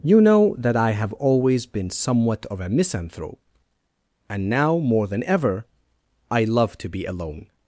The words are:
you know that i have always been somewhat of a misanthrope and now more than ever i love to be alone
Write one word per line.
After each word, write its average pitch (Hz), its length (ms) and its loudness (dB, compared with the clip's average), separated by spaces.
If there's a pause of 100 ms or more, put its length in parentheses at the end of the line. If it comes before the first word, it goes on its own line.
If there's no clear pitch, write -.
you 196 160 6
know 214 380 6
that 120 180 0
i 113 160 2
have 107 220 -2
always 131 540 0
been 92 240 -6
somewhat 117 560 -2
of 98 120 -10
a 90 100 -6
misanthrope 101 720 -4 (880)
and 98 220 -4
now 147 300 2
more 117 260 2
than 98 200 -6
ever 135 420 -2 (640)
i 117 120 2
love 113 360 0
to - 100 -12
be 95 180 -8
alone 85 420 -10 (200)